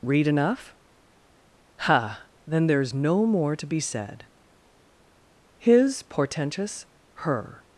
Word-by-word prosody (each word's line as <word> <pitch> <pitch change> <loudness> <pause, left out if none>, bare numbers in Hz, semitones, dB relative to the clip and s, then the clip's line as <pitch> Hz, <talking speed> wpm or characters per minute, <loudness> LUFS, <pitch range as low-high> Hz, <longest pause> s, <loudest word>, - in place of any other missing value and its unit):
'Read 145 +4 +2
enough? 150 - 0 1.1
Ha, - - +1 0.2
then 160 +1 +1
there's 135 -3 +1
no 170 +10 +2
more 160 -9 +1
to 155 +1 -9
be 160 +1 -2
said.' 105 -7 -6 1.3
His 250 +3 +5
portentous 150 +7 -4 0.4
her. - - -4
155 Hz, 100 wpm, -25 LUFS, 145-200 Hz, 1.3 s, His